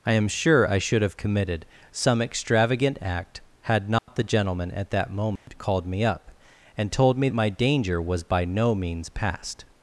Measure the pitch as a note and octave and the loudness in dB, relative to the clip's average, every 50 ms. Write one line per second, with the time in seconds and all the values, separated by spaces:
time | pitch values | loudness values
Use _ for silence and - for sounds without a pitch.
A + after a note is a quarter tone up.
0 | _ A#2 A2+ A2 G#2 G2+ - - - D#3+ D#3+ C3 G#2 - G2+ G2 - - B2+ A2 | _ 2 2 2 2 0 -2 0 4 4 6 6 6 4 2 0 0 2 2 2
1 | G#2 G2 - - - G#2 G2+ G2+ G2 F2+ F2 D#2+ - - - - - - - - | 2 0 -2 -4 -4 -2 0 0 0 -2 -4 -6 -8 -16 -20 -20 -20 -16 -10 -2
2 | - C#3 A#2+ A2+ A#2 A#2+ - - - - A#2+ A2 A2+ A#2 C3 A#2+ C3+ C#3 C#3 - | 0 2 2 2 0 -4 -6 -10 -2 2 4 4 4 4 2 0 0 -2 -2 -4
3 | - F#2+ F2 E2+ - - _ - - _ _ _ - - A2+ G#2+ G2+ G#2 A2+ A2+ | -6 -4 -4 -4 -6 -8 _ -20 -20 _ _ _ -2 0 0 0 2 0 0 -2
4 | _ - - - A2+ - - A2 G2+ F#2+ F2+ F2+ F2 F2 F2 - G2 - - G2 | _ -2 -6 -4 -2 0 0 0 2 0 -2 -2 -4 -4 -6 -6 -6 -2 -2 -2
5 | F#2 - F#2 G2 G#2 A2 G2+ - _ - - - - G#2+ F#2+ F#2 E2+ F#2 F#2 G2 | -2 -2 -4 -4 -2 -2 -4 -6 _ -20 -20 -8 -4 -2 -2 0 -2 -2 -2 0
6 | A2+ A2+ F2+ - _ - - - - - - _ _ - _ - G#2+ G2 - - | 0 0 0 -2 _ -20 -20 -20 -20 -20 -20 _ _ -14 _ -4 -4 -2 2 4
7 | C3 B2+ B2+ C3 C3+ C3+ A2+ A#2 A2 G#2+ F#2+ - A#2 B2+ D3 C#3+ A2 F#2 F2 E2+ | 4 4 4 2 0 0 0 0 0 0 0 0 0 2 2 0 0 0 0 -2
8 | E2 F2 F2+ F2 D#2+ _ F#2 F2+ F2+ F2 F#2 G#2 A2+ A#2+ A2 G2 F#2 E2+ E2 E2 | 0 -2 -2 -4 -2 _ 0 0 0 0 0 0 0 2 0 0 -2 -4 -4 -6
9 | D#2+ - - - A2+ G2 E2+ - - - - - - _ _ _ | -8 -10 -6 -4 -4 -4 -4 -6 -12 -14 -14 -14 -18 _ _ _